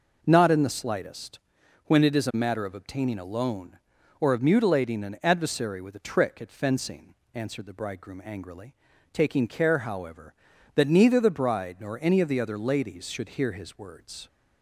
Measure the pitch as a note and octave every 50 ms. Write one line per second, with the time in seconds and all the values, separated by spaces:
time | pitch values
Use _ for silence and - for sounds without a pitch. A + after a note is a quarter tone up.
0 | _ _ _ _ _ D3+ D#3+ E3+ F3 E3 E3 D#3 C#3+ A#2+ - - - B2 G#2+ G2
1 | F2+ E2+ - - - - - - _ _ _ _ _ _ _ _ _ _ D#3+ D3
2 | D3+ D3 C#3+ D3 - C3 A2+ A2+ A#2+ A#2+ A#2 A2 G#2 G2 F#2 G2+ _ - - C#3
3 | C3 B2+ A#2 G2 F2+ F#2+ G#2 A#2 B2+ B2+ A2 F#2+ F2 F2 - _ _ _ _ _
4 | _ _ _ _ D#3+ C#3+ B2+ A2+ B2 D3+ F#3+ B3 A#3 F#3+ D#3+ C#3 B2+ A#2 A#2 G#2
5 | G#2 G2+ G#2 - - E3+ F3+ E3+ D#3+ D3 - - A#2+ G#2+ G2 F#2 F#2 G2 G2 G2+
6 | _ - - F#3 D3 - _ - A#2 - - - - C3+ C3 B2 - - E2+ C#2
7 | - - _ _ _ _ _ B2 A2 G2+ - - G2+ G2+ F#2+ F#2 A2 G2+ G2 F#2+
8 | - G2 F#2+ F#2 - G#2+ G#2+ G2 F2+ F2+ E2+ F2 G2+ C3 _ _ _ _ _ _
9 | _ _ _ - D3+ C#3 - C#3+ A#2+ G#2 - - E3 D#3+ E3 C#3+ A2 A#2 G2+ F#2+
10 | F2+ E2 D#2+ D#2 D#2 D#2+ _ _ _ _ _ _ _ _ _ D3 D3 C#3 D#3+ F3+
11 | A3 B3 B3 B3 A3 G#3+ D#3+ - C3 B2 A2+ G2 F#2 F2+ F2+ F#2 G#2+ G2+ A2 A#2+
12 | D3 E3+ F#3+ F#3+ F3 C#3+ C3+ B2 A#2 G#2+ G#2+ G#2 G#2+ B2+ C#3+ C#3+ B2+ G#2 F2 F2
13 | - - - - A2+ - - - C#3 A#2+ F#2 F#2+ F2+ - - - G#2 F#2 E2 -
14 | _ - - - - _ _ _ _ _ _ _